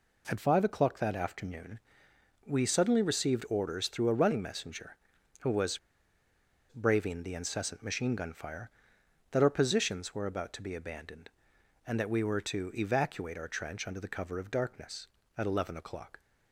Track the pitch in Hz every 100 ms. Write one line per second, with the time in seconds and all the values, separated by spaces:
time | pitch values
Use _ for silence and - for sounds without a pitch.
0 | _ _ - 120 139 170 190 - 135 -
1 | 110 98 87 - 92 82 85 110 _ _
2 | _ _ _ _ - 139 123 - 185 233
3 | 190 - 143 123 - 104 90 85 - -
4 | 117 117 185 139 85 - 85 - - -
5 | _ _ _ _ 135 104 92 - _ _
6 | _ _ _ _ _ _ _ 120 110 107
7 | 98 85 87 87 87 110 - - 113 -
8 | 123 110 85 82 78 80 113 _ _ _
9 | _ _ _ 135 143 151 131 214 - 92
10 | 90 104 101 95 82 - 101 87 85 78
11 | 78 80 - _ _ _ _ _ - 117
12 | 107 113 107 104 - 104 92 - 101 127
13 | 143 - 85 85 80 - 80 101 - 92
14 | 95 - 90 90 95 127 127 - - -
15 | - _ _ - 104 98 90 80 - 90
16 | - - _ _ _